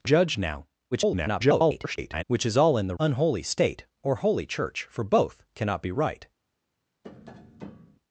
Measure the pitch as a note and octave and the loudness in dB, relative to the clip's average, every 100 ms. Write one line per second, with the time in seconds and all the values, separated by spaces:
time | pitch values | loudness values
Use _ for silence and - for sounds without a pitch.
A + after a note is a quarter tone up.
0 | - D3+ F3+ A2+ E2+ C#2+ - _ _ B2 | 4 4 4 0 -4 -6 -12 _ _ -2
1 | G#3 F#2+ D#2+ G2 B2+ B2+ D#3+ - - - | 0 0 -2 2 4 4 2 2 -8 -8
2 | - D#2+ - A#2+ A#2 A2 D#3+ B2 F#2+ F2+ | -8 -8 -2 -2 0 4 4 4 -2 -2
3 | D#3 B2 D#3+ G#2 - - B2+ - - _ | -2 2 0 0 -4 0 0 -2 -18 _
4 | C#3 C3 G3+ D#3+ - - A2 - - - | -4 0 0 0 -4 -6 -6 -6 -10 -8
5 | G#2 G#3 G2 - _ - G#2 F2 F2+ F#2+ | 2 2 2 -6 _ -4 -2 -2 -4 -2
6 | D3 - - _ _ _ _ _ _ _ | -4 -4 -18 _ _ _ _ _ _ _
7 | - - - - - - - - - _ | -20 -20 -20 -20 -20 -18 -18 -18 -20 _
8 | _ | _